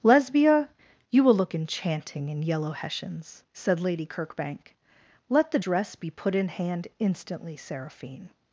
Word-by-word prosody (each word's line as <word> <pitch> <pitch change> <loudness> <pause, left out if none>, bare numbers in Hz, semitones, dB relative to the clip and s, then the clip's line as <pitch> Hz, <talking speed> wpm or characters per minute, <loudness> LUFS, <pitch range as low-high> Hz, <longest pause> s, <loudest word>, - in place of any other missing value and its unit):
'Lesbia, 290 +5 +7 0.4
you 265 +2 +7
will 250 -3 +8
look 190 -2 0
enchanting 155 -2 -4
in 150 0 -5
yellow 155 -1 -1
Hessians,' 165 0 -8
said 185 -3 0
Lady 170 -3 -2
Kirkbank, 155 -2 -8 0.5
'Let 310 +4 +4
the 300 - +2
dress 185 +1 -1
be 165 - -8
put 195 +5 -2
in 195 -1 +1
hand 175 -1 -4
instantly, 175 -5 -3
Seraphine.' 130 +4 -12
175 Hz, 140 wpm, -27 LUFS, 160-205 Hz, 0.5 s, will